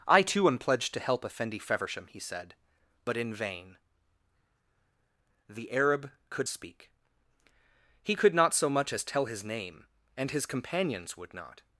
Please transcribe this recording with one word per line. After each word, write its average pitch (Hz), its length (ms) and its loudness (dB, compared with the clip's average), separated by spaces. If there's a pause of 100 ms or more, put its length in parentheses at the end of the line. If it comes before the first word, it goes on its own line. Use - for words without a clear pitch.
"I 190 140 10
too 196 260 4
am 131 100 6
pledged 127 360 0
to - 60 -6
help 127 240 0
Effendi 110 360 -6
Feversham," 98 480 -4
he - 120 -18
said, 87 360 -10 (500)
but 117 120 0
in 117 160 -4
vain. 95 440 -8 (1700)
The 107 240 -12
Arab 139 400 2 (180)
could 123 200 -2
speak, - 420 -12 (1120)
he 208 120 0
could 196 200 6
not 165 200 4
so 151 140 2
much 139 240 2
as 107 120 -4
tell 139 220 0
his 107 180 -8
name, 104 420 -8 (300)
and 131 140 -4
his 143 160 -2
companions 127 720 -4
would - 180 -14
not. - 280 -14 (160)